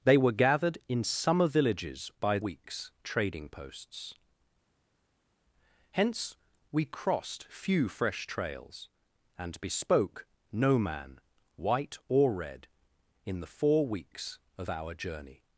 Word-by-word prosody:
They 130 +2 +10
were 130 -2 +6
gathered 145 +9 +4
in 120 -2 +1
summer 170 +8 +4
villages 115 - +1
by 105 0 +2
weeks 100 -8 -7
trading 80 -7 -2
posts. - - -12 1.8
Hence 220 +5 0 0.3
we 155 +1 +2
crossed - - -3
few 185 -6 +1
fresh - - -2
trails, - - -7 0.5
and 85 -2 -8
bespoke - - +1 0.3
no 135 +5 +5
man, 70 - -4 0.4
white 135 +4 0
or 135 -1 +6
red, 75 -8 -8 0.6
in 95 -3 -5
the 85 - -10
four 150 - +3
weeks 100 - -7 0.2
of - - -6
our 80 +1 -5
journey. 75 -6 -9
110 Hz, 115 wpm, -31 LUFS, -, 1.8 s, They